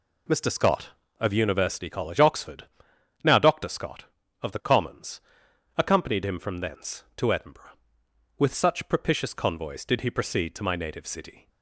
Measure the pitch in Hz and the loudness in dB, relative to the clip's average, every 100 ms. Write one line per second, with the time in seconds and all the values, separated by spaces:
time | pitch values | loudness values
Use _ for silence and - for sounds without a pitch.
0 | _ _ - 160 120 - 101 73 - _ | _ _ -2 0 0 2 2 2 -4 _
1 | _ _ 113 104 107 95 90 - 85 - | _ _ 0 2 2 2 0 -2 -8 -6
2 | 85 87 151 - - 71 - _ _ _ | -4 4 4 4 -12 -16 -20 _ _ _
3 | _ _ 156 139 151 - - - 71 - | _ _ 2 6 6 4 -10 -8 -10 -12
4 | - _ _ _ 110 - - 123 85 - | -20 _ _ _ -8 -8 2 4 2 -10
5 | - - _ _ _ _ _ - - 190 | -18 -18 _ _ _ _ _ -4 2 2
6 | - 104 98 92 - 90 87 69 - - | 2 -2 -2 -4 -6 -6 -6 -8 -14 -14
7 | _ - 123 90 - - - _ _ _ | _ -2 0 0 -4 -20 -20 _ _ _
8 | _ _ _ _ 139 - 175 - - 160 | _ _ _ _ 0 4 0 0 -4 -2
9 | - 156 135 - 104 80 78 71 - 120 | 0 -2 -4 -2 -2 -2 -8 -8 -2 -2
10 | 123 - - 104 85 - 95 90 80 80 | 0 -4 -4 -2 -4 -4 -4 -2 -4 -8
11 | - 80 - - _ _ | -12 -12 -14 -20 _ _